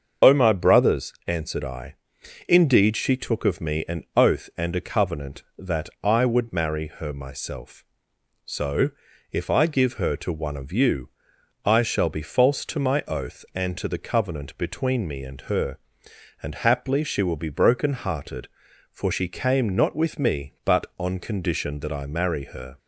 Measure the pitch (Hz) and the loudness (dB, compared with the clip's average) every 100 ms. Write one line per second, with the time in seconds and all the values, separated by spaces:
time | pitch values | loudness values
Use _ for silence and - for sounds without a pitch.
0 | _ _ 127 139 117 98 90 110 127 73 | _ _ 6 8 4 4 6 6 6 0
1 | - _ - 85 78 78 69 64 65 - | -4 _ -4 -4 -2 -4 -4 -8 -12 -16
2 | _ _ - - - 175 156 120 104 110 | _ _ -20 -18 2 4 6 6 4 0
3 | - 127 - 113 104 87 78 78 - 85 | -2 -2 -2 0 0 -2 -4 -4 -4 -6
4 | - - 123 73 - - 85 90 - 120 | -2 4 4 2 -4 -4 -2 -2 -2 0
5 | 95 78 71 67 _ - 92 82 76 _ | 0 -2 -6 -12 _ -14 -4 -4 -4 _
6 | 101 113 127 120 117 87 78 78 78 - | 0 2 2 0 0 -2 -2 -2 -6 -6
7 | 78 71 67 65 - 67 62 - _ _ | -6 -6 -8 -10 -8 -8 -10 -20 _ _
8 | _ _ _ _ - - 71 73 139 _ | _ _ _ _ -12 -6 -2 2 0 _
9 | _ _ _ - - 101 160 139 127 - | _ _ _ -6 0 2 2 2 0 0
10 | 85 73 - 78 78 73 67 95 131 71 | -2 -2 -4 -4 -4 -6 -4 0 2 0
11 | 62 _ _ _ _ _ 104 110 113 - | -6 _ _ _ _ _ 0 2 2 0
12 | 85 80 78 - 131 143 - - 135 143 | 0 -2 -2 2 2 2 -6 -2 0 -2
13 | - 76 65 - - 92 92 87 87 82 | -2 -4 -4 -10 -10 -4 -4 -2 -4 -6
14 | - 117 98 78 71 - - - 131 127 | 0 -2 0 -6 -8 -6 -6 -2 -2 0
15 | 87 69 65 67 - 101 71 65 _ _ | -2 -4 -8 -10 -2 0 0 -6 _ _
16 | - - - _ 78 - 117 123 - 139 | -20 -20 -20 _ -8 0 2 2 0 -2
17 | 156 - 92 80 80 71 98 123 156 139 | -2 -2 0 0 -4 4 4 4 -2 -2
18 | 98 78 - 65 - _ _ _ _ - | -2 -4 -6 -10 -10 _ _ _ _ -4
19 | 95 - 92 - 127 135 113 95 147 151 | -2 -2 -4 -2 0 2 2 2 2 2
20 | 160 - 131 73 69 _ - 90 - - | -2 0 0 0 -6 _ 2 2 0 -6
21 | 90 92 - 104 87 80 - 73 73 71 | -4 -4 -4 -2 -2 -2 -4 -4 -4 -6
22 | 71 80 90 78 65 64 64 65 | -4 -2 0 -2 -6 -10 -12 -14